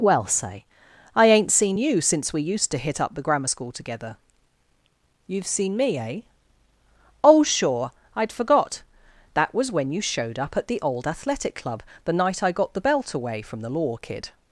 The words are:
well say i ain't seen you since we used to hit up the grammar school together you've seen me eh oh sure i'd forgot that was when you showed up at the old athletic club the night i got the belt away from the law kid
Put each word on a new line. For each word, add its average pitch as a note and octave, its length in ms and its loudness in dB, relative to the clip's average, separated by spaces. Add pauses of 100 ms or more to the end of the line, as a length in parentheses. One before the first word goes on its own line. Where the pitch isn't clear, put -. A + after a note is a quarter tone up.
well E3 240 4
say G2 400 -4 (500)
i A3+ 120 8
ain't G#3+ 240 6
seen G3 260 2
you A#3+ 240 2
since D3+ 320 -2
we D#3 80 -2
used F3+ 320 -4
to D3 60 -4
hit D3+ 240 -4
up - 140 -4
the C#3+ 60 -8
grammar C#3 260 0
school B2 260 -6
together A2+ 460 -12 (1080)
you've F#3 220 -6
seen G3 280 -2
me A#3 220 0
eh A#2+ 220 -6 (1040)
oh D4+ 180 10
sure B2+ 480 0 (260)
i'd A3 160 -2
forgot - 520 2 (500)
that D#3 220 0
was B3+ 160 0
when C#3 180 0
you E3+ 100 -2
showed A#2 380 -4
up C#3 180 -6
at - 120 -2
the A#3+ 140 -4
old B2+ 260 -2
athletic - 480 -4
club A#2 260 -8 (220)
the E3 100 -2
night F#3 300 0
i F#3 80 2
got F#3 220 -2
the G3 60 -4
belt C4+ 360 -2
away A#2 260 -4
from A2 200 -10
the A#2 80 -8
law C3+ 280 -2
kid - 320 -12 (220)